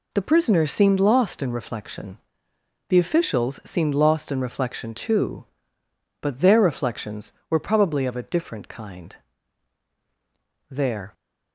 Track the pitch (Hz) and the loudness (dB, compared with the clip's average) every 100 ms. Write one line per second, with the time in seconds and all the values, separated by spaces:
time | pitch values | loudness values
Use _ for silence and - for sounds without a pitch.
0 | _ - - 330 330 180 156 - 196 190 | _ -6 2 2 4 2 2 4 4 4
1 | 196 247 208 - 131 120 - 110 - - | 4 4 0 -4 -4 -4 -6 -8 -8 -12
2 | 104 - _ _ _ _ _ _ _ 180 | -12 -14 _ _ _ _ _ _ _ 2
3 | 170 330 339 131 120 - - - 156 143 | 4 0 2 0 -2 -6 -6 -2 0 4
4 | 151 156 - 135 123 - 127 - 117 110 | 2 2 -2 -4 -4 -4 -4 -4 -10 -10
5 | - 214 127 110 - _ _ _ _ _ | -2 0 0 -6 -16 _ _ _ _ _
6 | _ _ 143 131 180 226 196 - 131 - | _ _ -8 2 4 6 4 2 -4 -4
7 | - 107 - _ _ 160 - 214 190 143 | -8 -8 -12 _ _ -4 0 2 2 2
8 | 131 120 120 175 - 110 - - 104 92 | -2 -4 -2 -4 -4 -12 -12 -12 -10 -12
9 | 87 - _ _ _ _ _ _ _ _ | -14 -18 _ _ _ _ _ _ _ _
10 | _ _ _ _ _ _ _ 135 135 107 | _ _ _ _ _ _ _ -2 -2 -2
11 | 95 _ _ _ _ | -8 _ _ _ _